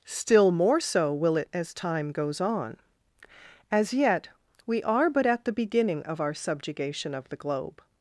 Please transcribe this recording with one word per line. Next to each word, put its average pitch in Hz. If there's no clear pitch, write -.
Still 208
more 185
so 160
will 160
it -
as 175
time 160
goes 147
on. 180
As 214
yet 247
we 226
are 254
but 277
at 240
the 233
beginning 214
of 156
our 151
subjugation 147
of 131
the 143
globe. 139